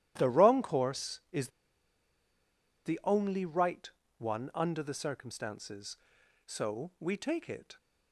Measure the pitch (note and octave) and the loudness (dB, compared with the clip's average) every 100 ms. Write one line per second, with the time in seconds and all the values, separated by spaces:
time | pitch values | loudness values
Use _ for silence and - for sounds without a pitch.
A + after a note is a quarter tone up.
0 | _ - C3+ B2 G#3 C4 - D3 B2+ C3+ | _ 0 2 8 8 8 0 0 0 -4
1 | - - _ D3+ B2+ _ _ _ _ _ | -8 -10 _ -6 -6 _ _ _ _ _
2 | _ _ _ _ _ _ _ _ - D#3+ | _ _ _ _ _ _ _ _ -6 -2
3 | - G#3 G3+ F#3+ F3+ F3 F3 - - _ | 2 2 2 -2 0 2 2 0 -16 _
4 | _ _ A2+ A2 C#3 E3 E3 D#3+ C#3+ C3+ | _ _ -4 -4 -4 -2 -2 -2 -4 -6
5 | D#3 C3+ A#2+ - A2 G#2 - G2+ G#2 - | -6 -6 -10 -8 -8 -8 -12 -12 -12 -16
6 | _ _ _ _ - - A2 G#2+ E3+ _ | _ _ _ _ -16 -4 -4 -4 -10 _
7 | D#3+ G3+ - E4 - - - - _ _ | -6 -4 -2 -4 -4 -10 -12 -20 _ _
8 | _ | _